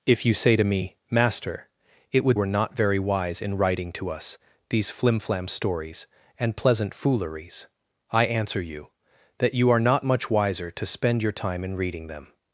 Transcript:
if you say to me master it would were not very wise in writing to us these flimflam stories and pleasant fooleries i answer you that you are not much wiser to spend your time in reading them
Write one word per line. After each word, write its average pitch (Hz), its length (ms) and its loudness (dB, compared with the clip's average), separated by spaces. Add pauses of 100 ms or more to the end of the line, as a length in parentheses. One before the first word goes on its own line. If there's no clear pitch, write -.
if 123 180 4
you 117 80 4
say 117 220 4
to 107 80 2
me 98 320 -2 (160)
master 117 560 0 (440)
it 131 140 2
would 123 140 4
were 104 140 2
not 104 300 0
very 101 220 2
wise 95 420 -2
in 101 160 -4
writing 92 360 0
to 92 160 -8
us - 280 -6 (320)
these 107 200 0
flimflam 104 600 0
stories 80 580 -4 (320)
and 117 160 0
pleasant 110 380 2
fooleries 87 720 -4 (440)
i 113 160 2
answer 110 340 -2
you 78 300 -10 (480)
that 123 140 2
you 123 180 4
are 117 80 6
not 123 260 2
much 131 260 0
wiser 101 400 0
to - 140 -6
spend 120 360 0
your 107 120 0
time 90 320 -4
in 95 100 -4
reading 85 320 -4
them 76 220 -12 (240)